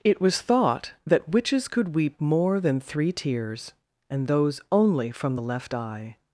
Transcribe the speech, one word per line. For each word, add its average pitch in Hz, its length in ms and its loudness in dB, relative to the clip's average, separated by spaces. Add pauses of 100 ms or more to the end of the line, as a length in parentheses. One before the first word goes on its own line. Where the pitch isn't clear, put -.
It 208 160 2
was 185 220 2
thought 220 520 0 (120)
that 156 240 2
witches 240 380 0
could 190 280 -2
weep 151 260 0
more 170 400 2
than 139 200 2
three 151 320 -4
tears, 117 640 -6 (360)
and 135 180 -4
those 147 340 0 (100)
only 185 400 2
from 131 260 -4
the 123 80 -4
left 123 320 -6
eye. 110 440 -8 (160)